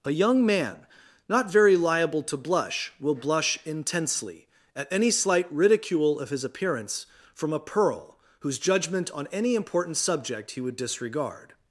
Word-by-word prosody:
A 140 - -2
young 230 - +4
man, 205 -4 0 0.4
not 255 - +2
very 205 -3 +8
liable 165 -2 +1
to 145 - -4
blush, 165 +6 -2
will 150 +1 0
blush 155 +4 +1
intensely 155 0 -3 0.3
at 140 +1 -6
any 220 +5 +3
slight 190 -6 +3
ridicule 165 -4 +3
of 140 - -8
his 140 -2 -4
appearance 135 - -4 0.3
from 155 0 -4
a 155 - -1
pearl - - -1 0.2
whose 140 -3 -3
judgment 185 0 0
on 145 -1 -8
any 225 +6 0
important 175 -7 -2
subject 130 - -2
he 130 - -9
would 125 -1 -6
disregard. 125 +3 -6
165 Hz, 155 wpm, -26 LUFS, 145-195 Hz, 0.4 s, very